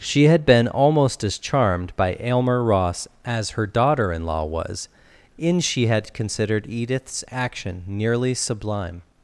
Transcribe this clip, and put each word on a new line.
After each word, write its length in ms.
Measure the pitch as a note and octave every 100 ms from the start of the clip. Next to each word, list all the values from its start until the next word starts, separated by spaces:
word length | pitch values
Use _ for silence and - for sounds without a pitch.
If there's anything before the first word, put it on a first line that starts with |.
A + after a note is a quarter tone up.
She 200 | - C#3+
had 240 | D3 E3 D3
been 200 | A#2+ A#2
almost 560 | - C#3+ D#3 C3+ -
as 140 | G#2 -
charmed 580 | - C#3+ A2 F2+ F2+
by 220 | - F#2 -
Aylmer 440 | A#2+ B2 B2 B2
Ross 440 | A#2 G2 F2+ E2+ - _
as 280 | - A#2 G#2
her 160 | - G#2+
daughter 480 | A#2 C3 D3 G2+
in 100 | E2
law 220 | E2 D#2+ D#2
was, 420 | D#2+ - - - _ _ - _ -
in 220 | E3 F3
she 280 | - - A2+
had 260 | A2 G#2
considered 520 | - G#2+ - G#2+ G#2+ A2+
Edith's 560 | A#2 A#2 C3 - - -
action 520 | B2+ B2 - G2+ F2+ F2+
nearly 480 | G2+ A2 A#2+ B2+
sublime. 680 | B2 - A2 G#2+ G#2 F2 F2 - _